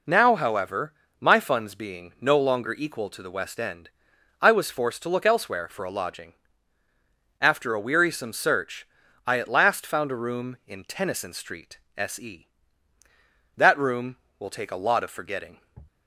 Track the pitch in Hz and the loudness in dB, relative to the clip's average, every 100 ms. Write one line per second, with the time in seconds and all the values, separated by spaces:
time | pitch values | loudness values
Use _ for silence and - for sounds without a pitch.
0 | - 185 247 208 131 107 92 95 156 _ | 4 6 6 4 2 0 -2 -4 -6 _
1 | _ _ 139 220 - 123 107 - 107 90 | _ _ 4 4 4 -2 -2 -10 -10 -10
2 | 87 _ 123 147 135 127 117 - 151 - | -14 _ 4 4 6 2 0 -6 -6 -6
3 | 101 - 92 95 92 - 113 85 85 _ | -8 -8 -8 -6 -6 -6 -6 -8 -18 _
4 | _ _ _ _ 202 226 156 - 120 - | _ _ _ _ 6 6 0 -2 -2 -2
5 | 165 180 214 226 - 90 85 - 92 98 | -4 0 2 2 0 -6 -8 -10 -8 -4
6 | 90 - 82 _ _ _ _ _ _ _ | -6 -8 -20 _ _ _ _ _ _ _
7 | _ _ _ _ 143 151 127 110 107 160 | _ _ _ _ 2 2 -2 -4 0 2
8 | 175 - 117 - 160 113 - - - _ | 2 -2 -10 -4 0 0 -2 -14 -18 _
9 | _ _ - 123 113 131 190 190 - 151 | _ _ -2 -2 2 4 4 2 -4 -2
10 | 147 123 117 123 123 123 _ 98 95 - | -2 -4 -4 -4 -8 -14 _ -16 -12 -6
11 | 185 - 92 - - 85 - - _ - | -4 -4 -8 -12 -12 -14 -14 -20 _ -8
12 | 101 - 113 85 _ _ _ _ _ _ | -8 -8 -14 -16 _ _ _ _ _ _
13 | _ _ _ _ _ - 165 143 139 123 | _ _ _ _ _ 4 6 6 0 -2
14 | 123 127 _ _ 98 - 104 92 101 117 | -6 -12 _ _ -12 -10 -10 -4 0 0
15 | 90 - 90 98 85 87 _ - 73 _ | 0 -12 -10 -10 -10 -20 _ -20 -20 _